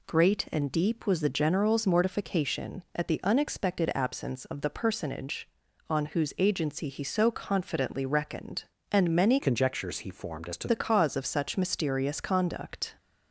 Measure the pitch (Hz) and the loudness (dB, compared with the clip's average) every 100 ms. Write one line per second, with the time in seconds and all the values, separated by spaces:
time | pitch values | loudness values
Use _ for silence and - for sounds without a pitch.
0 | - 160 175 208 - 156 143 165 196 233 | 2 6 6 4 -2 0 0 2 0 0
1 | - 170 147 131 151 185 214 220 202 175 | 0 2 0 2 2 4 2 2 4 4
2 | 185 - - 175 143 - 120 - - - | 4 -2 -2 -2 0 -4 -6 -10 -8 -6
3 | 175 165 - 247 294 - 185 - 165 - | -2 0 2 2 0 -2 -4 0 -2 0
4 | 127 - 123 131 - 143 147 - 226 220 | -2 -2 -6 -8 -6 -4 -4 0 -2 -2
5 | 143 123 135 - - _ _ _ _ 156 | -4 -4 -6 -10 -12 _ _ _ _ -2
6 | 147 170 151 - 196 190 156 - 143 - | 0 0 -2 2 2 2 -4 -4 -8 -6
7 | 143 - 226 226 - 196 - - 131 - | -4 2 2 2 -2 -2 0 -2 -2 -2
8 | 135 147 151 - - - - _ _ 202 | 0 0 -2 -10 -8 -10 -12 _ _ 2
9 | 175 165 202 254 - 117 131 - 92 - | 4 4 4 4 2 2 0 0 -6 -6
10 | 95 - 85 80 85 87 - - - 220 | -10 -10 -8 -6 -8 -8 -2 -2 2 2
11 | 156 147 - 147 143 - 180 - 143 135 | 2 0 -2 -4 -2 -2 -2 -2 0 0
12 | 135 - - 185 180 - - - - - | -2 -4 -2 0 0 -4 -10 -8 -10 -10
13 | _ _ _ | _ _ _